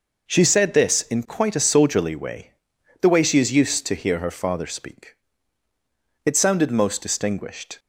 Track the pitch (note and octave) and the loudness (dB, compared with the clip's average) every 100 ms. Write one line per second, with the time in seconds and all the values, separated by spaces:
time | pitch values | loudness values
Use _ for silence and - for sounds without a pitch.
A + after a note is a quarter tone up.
0 | _ _ _ - F3 G3+ G3 D3 D3 - | _ _ _ 2 4 4 2 2 2 -2
1 | - A#2+ - - A3 D3+ - D3 D3 G2+ | -2 -6 -6 -4 -4 0 2 4 4 2
2 | E2 D#2 C2+ A#1 - _ _ _ _ _ | -2 -6 -10 -12 -18 _ _ _ _ _
3 | F3+ E3+ D#3 D3 A#2 C#3 C3 - - F#2 | 2 4 4 2 2 2 2 -2 -6 -4
4 | G2 E2+ F2 - F#2 F2 D#2 - - - | -2 -2 -4 -6 -4 -4 -6 -10 -14 -20
5 | - _ _ _ _ _ _ _ _ _ | -20 _ _ _ _ _ _ _ _ _
6 | _ _ D3+ D3+ F#3+ F#3+ C#3+ A#2+ G2+ - | _ _ -2 0 0 2 0 2 0 -2
7 | - - G#2 G2 - - - - | -8 -4 -4 -4 -10 -16 -18 -18